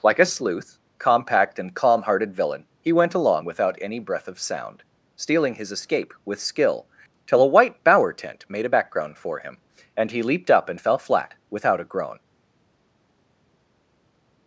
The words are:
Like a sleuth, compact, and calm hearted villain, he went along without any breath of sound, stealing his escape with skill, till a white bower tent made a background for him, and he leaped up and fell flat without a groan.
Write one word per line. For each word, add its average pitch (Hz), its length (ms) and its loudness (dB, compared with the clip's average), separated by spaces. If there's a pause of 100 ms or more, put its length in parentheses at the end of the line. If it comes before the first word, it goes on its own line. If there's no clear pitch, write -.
Like 107 140 4
a 175 80 6
sleuth, 95 540 -8 (180)
compact, 120 640 0
and 92 160 -10
calm 117 260 2
hearted 101 320 -2
villain, 76 320 -4 (160)
he 165 100 -2
went 170 220 2
along 101 320 0
without 92 380 -2
any 107 180 -8
breath 95 300 -8
of 92 100 -16
sound, 58 460 -10 (320)
stealing 151 380 0
his 101 180 -10
escape - 400 -4 (120)
with 101 140 -6
skill, 87 480 -2 (400)
till 127 160 4
a 139 40 6
white 170 360 2
bower 160 300 4
tent - 360 -14
made 104 160 -6
a - 80 0
background 80 460 -2
for 82 220 -8
him, 64 200 -16 (360)
and 107 160 0
he 120 100 -2
leaped 139 300 0
up 104 180 6
and 85 100 -8
fell 117 220 0
flat - 360 -2 (140)
without 101 300 0
a 85 60 -8
groan. 71 340 -8 (2250)